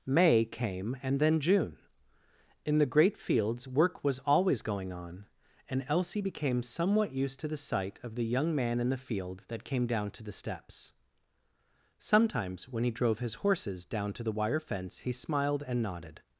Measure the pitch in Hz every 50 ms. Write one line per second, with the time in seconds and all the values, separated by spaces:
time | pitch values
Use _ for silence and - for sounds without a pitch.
0 | _ 139 135 160 185 170 123 113 113 - - - 120 101 92 92 95 110 131 127
1 | - 131 135 135 151 156 160 160 135 160 202 196 127 82 78 - _ _ _ _
2 | _ _ _ _ _ _ _ _ _ _ _ _ _ 151 147 151 151 127 127 147
3 | 160 208 226 - - - 151 117 104 107 120 120 - 131 127 135 170 180 - -
4 | - 143 131 131 - 143 143 170 190 190 143 110 - - 104 98 95 92 90 87
5 | 87 87 87 95 104 _ _ _ _ _ _ _ _ - 131 131 131 135 147 175
6 | 180 - - 208 190 190 - - 151 135 123 123 117 - - - 170 190 208 214
7 | 214 151 131 131 135 135 131 - - 151 156 143 - - 135 101 95 98 - -
8 | - 117 110 123 120 113 120 127 151 170 160 143 123 120 120 120 120 123 135 127
9 | - - 110 95 92 90 92 95 - - 117 107 - - 139 127 123 113 120 107
10 | 104 104 - - 110 104 101 - - 110 92 82 _ - - - - - _ _
11 | _ _ _ _ _ _ _ _ _ _ _ _ _ _ _ _ _ _ _ _
12 | - - - 220 233 214 - 123 98 92 92 90 - - 127 113 120 123 113 -
13 | 127 117 110 - 123 117 - - - 202 190 - - 107 92 90 - _ - 107
14 | 101 104 98 - 113 113 104 107 107 107 131 156 - - 110 92 92 90 - -
15 | - 127 123 - - - 156 143 139 143 147 139 139 127 123 123 113 101 90 85
16 | 82 80 76 - _ _ _